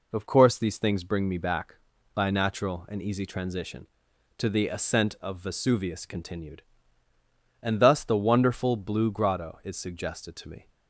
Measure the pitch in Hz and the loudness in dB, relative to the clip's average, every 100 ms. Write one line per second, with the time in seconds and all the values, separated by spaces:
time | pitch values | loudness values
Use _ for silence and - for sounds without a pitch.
0 | _ 110 - 135 127 - 110 - 107 101 | _ -8 4 8 8 6 -4 0 0 0
1 | 87 104 98 90 87 82 - - _ _ | 0 -2 0 -2 -2 -4 -6 -18 _ _
2 | _ - 98 98 98 - 98 87 90 104 | _ -2 0 2 0 -2 -6 -6 -8 -8
3 | 92 98 95 - 92 90 85 - - _ | -6 -6 -6 -6 -4 -6 -8 -12 -18 _
4 | _ _ _ - 117 107 104 95 - 117 | _ _ _ -4 -2 0 0 -4 0 2
5 | 107 - 92 92 95 - 131 117 92 78 | 0 -2 -10 -8 -8 -4 -2 0 -2 -8
6 | - 92 - 87 76 78 _ _ _ _ | -10 -12 -10 -12 -12 -16 _ _ _ _
7 | _ _ _ _ _ _ 117 107 123 147 | _ _ _ _ _ _ -4 6 6 6
8 | - 107 104 120 127 117 127 117 95 104 | 0 2 4 4 4 2 -2 -2 -2 0
9 | 113 101 104 92 82 - 98 - 92 87 | 0 2 0 0 -6 -10 -12 -8 -10 -6
10 | 85 82 - 78 82 - _ _ | -8 -8 -16 -16 -16 -18 _ _